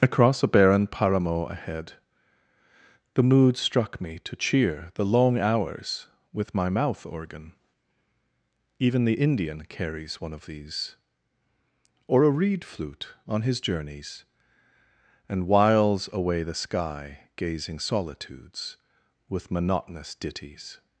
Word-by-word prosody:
Across 130 0 +5
a - - +4
barren 100 +1 +6
paramo 90 -5 0
ahead 80 0 -9 1.2
the - - +4
mood 130 0 +7
struck 125 -2 -1
me 80 -3 -8
to - - -9
cheer 90 - +1
the 105 - -1
long 120 +4 +4
hours 110 -1 -2 0.3
with 105 0 -5
my 90 -2 0
mouth 95 - -1
organ. 80 0 -12 1.3
Even 125 -1 +2
the 110 -1 +1
Indian 90 - 0
carries 80 -2 -7
one 80 -1 -9
of 75 - -15
these, 75 0 -7 1.1
or 125 +3 +6
a 150 - +7
reed 190 +5 0
flute 75 -3 -10
on 110 0 -2
his 130 0 -1
journeys, 75 -8 -6 1.0
and 95 -3 -3
whiles 105 0 +5
away 90 -4 -1
the 80 0 -7
sky 75 -5 -6
gazing 80 -2 -5
solitudes - - -6 0.5
with - - -7
monotonous 90 -3 -3
ditties. 70 +1 -11
95 Hz, 120 wpm, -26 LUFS, 80-120 Hz, 1.3 s, mood